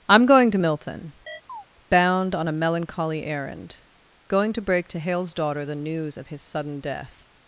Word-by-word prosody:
"I'm 210 +5 +10
going 260 -3 +8
to 200 - 0
Milton, 160 -2 -2 0.8
bound 185 +1 +4
on 160 - -3
a - - -1
melancholy 165 -1 -3
errand. 145 -2 -8 0.5
Going 205 +3 +1
to 230 - -5
break 180 -3 0
to 170 - -7
Hale's 175 0 -3
daughter 145 -3 -3
the 150 0 -7
news 155 0 -6
of - - -14
his 150 -2 -12
sudden 145 -2 -7
death!" - - -10
165 Hz, 170 wpm, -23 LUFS, 150-185 Hz, 0.8 s, I'm